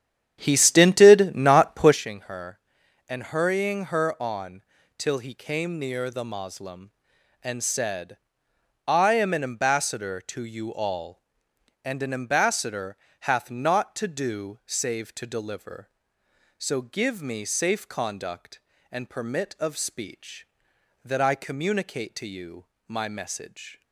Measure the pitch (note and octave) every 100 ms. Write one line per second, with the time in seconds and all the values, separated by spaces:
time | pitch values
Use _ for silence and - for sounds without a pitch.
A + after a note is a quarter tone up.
0 | _ _ _ _ - C#3 - E3 F3+ F#3+
1 | G3+ G#3 F#3+ - C3+ C#3+ - - D#3 C#3+
2 | A#2 G2+ - F#2+ F2+ F#2 _ _ _ _
3 | _ B2+ A2+ D#3 F3 F#3+ G3+ G3+ F#3 E3
4 | D#3+ - A#2+ G#2 F#2+ F#2+ _ _ _ -
5 | D3+ C3+ B2+ - - D3+ E3+ E3+ C3+ B2+
6 | B2+ B2 A#2+ G2+ F#2+ - F#2+ F2+ F#2+ _
7 | _ _ _ _ B2+ B2 - - A2+ F#2+
8 | F2 G2+ _ _ _ _ _ _ - D#3+
9 | G3 A3+ G3+ E3 C3 A#2 C3 C#3+ - A#2+
10 | G2 F#2 - - A#2 A2 A2 - G#2 F2+
11 | E2+ F2 _ _ _ _ _ _ C3 C3+
12 | C3+ C3 B2 D3 G#3+ A3 B2 G#2 F#2+ -
13 | _ _ - B2+ - B2 D3 F#3+ - -
14 | G3+ C#3 C3 G#2 G2 G#2 - - B2+ A2+
15 | G#2+ - A#2+ A#2 G#2+ G2+ - - G2+ _
16 | _ _ _ _ _ _ - C3+ B2 F#3+
17 | B3+ G#3+ C#3 A2 G#2 - E3+ G#3 - -
18 | A2+ G2+ F#2 F2 _ - _ _ _ B2
19 | B2 - A#2 C#3+ F#3+ - D#3+ D3 - -
20 | F#2+ - - - - _ _ _ _ _
21 | B2 C3 C3+ C#3 - C#3 F3 G#3 F#3 C3
22 | A2 - A2 F#2 F2 F2 - _ _ A2+
23 | G#2+ G#2 F2 - - - - - _